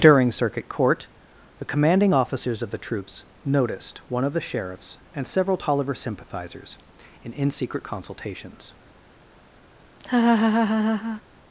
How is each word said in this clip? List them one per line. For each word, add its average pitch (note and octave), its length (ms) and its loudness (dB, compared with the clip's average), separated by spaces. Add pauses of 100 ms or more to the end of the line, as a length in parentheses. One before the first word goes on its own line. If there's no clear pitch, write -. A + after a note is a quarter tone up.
During C3+ 300 8
Circuit A2+ 360 -2
Court - 420 0 (500)
the C3+ 60 -8
commanding F3+ 460 4
officers B2 520 0
of A2 80 -6
the G#2 80 -6
troops - 480 -6 (180)
noticed B2+ 640 -2
one B2 160 0
of C#3+ 80 -2
the D#3+ 80 -2
sheriffs - 580 -8 (160)
and C3+ 140 -4
several F#3 300 0
Tolliver C#3 360 0
sympathizers - 840 -10 (440)
in A#2 120 -12
in C#3 160 -2
secret - 340 -4
consultations. - 880 -10 (2750)